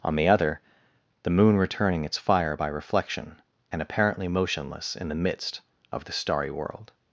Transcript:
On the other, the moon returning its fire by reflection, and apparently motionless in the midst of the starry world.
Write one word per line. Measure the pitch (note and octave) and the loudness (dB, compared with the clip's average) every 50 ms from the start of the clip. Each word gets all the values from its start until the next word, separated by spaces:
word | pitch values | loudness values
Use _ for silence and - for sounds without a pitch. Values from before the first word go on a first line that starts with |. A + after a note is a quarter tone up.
| - | -2
On | - D#2 | -2 0
the | D2+ D#2 | 2 6
other, | F2+ G2+ G2 E2+ D2+ D2+ - _ _ _ _ _ _ _ _ _ _ _ _ - | 6 6 6 4 0 -2 -4 _ _ _ _ _ _ _ _ _ _ _ _ -2
the | F2+ | 2
moon | F2 F#2 G#2+ A2 G#2 | 4 6 6 6 6
returning | G2 F#2 F2+ - - G#2 G2 F2+ D#2+ D2+ | 4 2 0 0 0 0 0 0 0 -2
its | D2+ - | -6 -8
fire | - - - G2 F2+ E2+ D#2 D2 | -4 2 2 2 2 2 0 -2
by | - D#2 | -2 -2
reflection, | D2 D2 D2 - - - G2 - - - - - - D#2+ - _ _ _ _ _ _ | -4 -4 -6 -6 0 0 0 0 -2 -8 -8 -10 -12 -16 -20 _ _ _ _ _ _
and | - E2+ | -6 -6
apparently | D2+ - - - G#2 G#2 G2 - F#2+ F2 | -6 -4 0 2 2 2 2 -2 -4 0
motionless | F2+ F#2 F#2 F2+ - - C#2 C#2 - - - - - | 0 0 0 0 -2 -6 -6 -8 -10 -10 -10 -10 -8
in | - - D2 | -8 -6 -4
the | D2+ | -2
midst | D#2+ F2 F#2 - - - - - - _ _ _ _ _ _ | 0 0 0 -2 -2 -8 -10 -10 -12 _ _ _ _ _ _
of | - E2 - | -10 -10 -8
the | - - | -8 -10
starry | - - - E2 D2 C#2+ C#2 | -6 -2 -2 -2 -2 -2 -4
world. | C#2+ D2 D2+ - - - A2 - _ _ _ _ | -4 -6 -6 -8 -8 -12 -18 -20 _ _ _ _